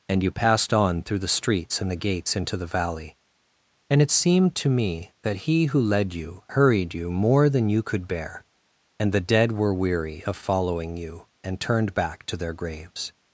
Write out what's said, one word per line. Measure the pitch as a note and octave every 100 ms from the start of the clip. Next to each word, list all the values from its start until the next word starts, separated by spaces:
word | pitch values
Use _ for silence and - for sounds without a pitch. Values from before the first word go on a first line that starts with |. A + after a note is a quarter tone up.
| -
And | G2
you | F#2
passed | - A2+ A2+ -
on | A2 G2 F2
through | - G2+
the | F#2+
streets | - - G2 D#2+ -
and | F#2+
the |
gates | F2 G2+ F#2 -
into | G#2 F2+ F#2+
the |
valley, | E2+ F#2+ E2+ D#2+ D#2 _ _ _ _ _ _ _ _
and | C#3+
it | D3
seemed | - F3 F3+ F#3
to | - C#3+
me | B2+ G#2 E2 E2+ _
that | G#2+
he | G2 - D#3+
who | D#3 C#3
led | A2 G2+ G2
you | E2+ D#2 F2 -
hurried | C3+ C#3 G#2+ E2+
you | E2+ F2
more | F2+ G#2+ C3+ D3
than | C#3 G#2+
you | G#2+
could | - G2+ F2+
bear, | E2+ D#2 - _ _ _ _ _ _
and | G#2
the | G2
dead | F2+ A2+ A2+
were | G#2+ G#2
weary | F#2 F#2 F2+ D#2 D#2 -
of | G2
following | - F#2+ F2+ E2+ E2 E2+
you, | E2 E2 - _
and | G2 F#2+
turned | - A2+ G#2+
back | G2 E2 D#2+ -
to | E2+
their | E2+
graves. | E2 E2+ D#2 E2 - - _ _